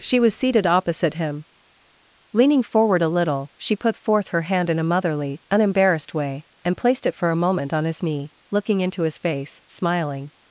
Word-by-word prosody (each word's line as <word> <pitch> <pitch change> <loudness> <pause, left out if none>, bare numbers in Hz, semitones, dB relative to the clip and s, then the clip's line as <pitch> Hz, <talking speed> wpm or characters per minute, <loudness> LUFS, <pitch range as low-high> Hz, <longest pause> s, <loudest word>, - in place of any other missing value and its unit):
She 250 - +3
was 230 -3 +4
seated 245 -5 +2
opposite 170 -2 +2
him. 155 -2 -5 0.9
Leaning 260 +4 +5
forward 220 -6 +3
a - - +3
little, 150 -5 -1
she 215 - 0
put 225 +2 -1
forth 215 -2 0
her 170 - 0
hand 180 +1 0
in 165 -1 0
a - - -1
motherly, 160 -4 -1
unembarrassed 195 -6 +3
way, 145 0 -4 0.2
and 175 +1 +1
placed 245 +4 +1
it - - +1
for 170 - -1
a 165 - +1
moment 175 -4 0
on 155 0 0
his 165 -1 -3
knee, 150 -3 -4 0.2
looking 205 -1 0
into 185 -1 -2
his 160 -1 -1
face, 145 -5 -4
smiling. 150 -5 -3
175 Hz, 190 wpm, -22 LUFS, 155-200 Hz, 0.9 s, Leaning